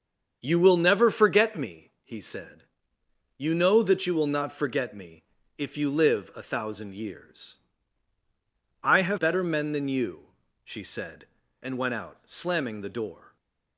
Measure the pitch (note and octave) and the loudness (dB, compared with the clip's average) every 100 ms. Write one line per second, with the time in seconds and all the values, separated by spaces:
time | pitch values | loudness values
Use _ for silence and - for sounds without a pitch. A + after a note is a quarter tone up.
0 | _ _ _ _ B2+ E3+ F#3 F3 E3+ G3 | _ _ _ _ -2 4 6 6 4 4
1 | A3+ E3 G#3 G3 A3+ F#3+ A2+ E2 _ _ | 4 4 4 4 2 -2 -8 -10 _ _
2 | _ A2+ - G#2 E2+ - _ _ _ _ | _ -10 -8 -10 -12 -20 _ _ _ _
3 | _ _ _ _ D3 E3 F3+ G#3+ F#3 F#3 | _ _ _ _ -4 2 4 4 4 2
4 | F3+ E3 D3 C#3+ C#3+ - C#3 C3+ B2 G#2 | 2 0 0 -2 -4 -4 -2 -2 -4 -10
5 | F2 D#2+ _ _ _ - C#3+ D3 C#3+ D3 | -18 -20 _ _ _ -10 -8 -2 -2 4
6 | D3+ A2 F#2+ - - B2+ A2 G#2 G#2 F#2+ | 4 4 -2 -16 -6 -6 -4 -8 -10 -8
7 | G#2+ D2+ - - - - _ _ _ _ | -10 -10 -18 -16 -16 -18 _ _ _ _
8 | _ _ _ _ _ _ _ _ C3 E3+ | _ _ _ _ _ _ _ _ 2 2
9 | F3+ G3+ D#3+ F3 F3+ D3+ D3+ D3 C#3 C3+ | 2 0 0 0 -2 -2 -2 -4 -2 -2
10 | G#2+ - _ _ _ _ - A2 F#2+ - | -2 -6 _ _ _ _ -14 -10 -6 -6
11 | F2 D2+ - _ _ _ C3 B2+ B2+ A#2 | -8 -14 -20 _ _ _ -10 -4 -4 -4
12 | E2+ - - - F3 F3 B2+ G#2+ G2 G#2+ | -8 -18 -6 -4 -2 -2 -4 -8 -8 -6
13 | G#2+ D#2+ - _ _ _ _ | -8 -10 -20 _ _ _ _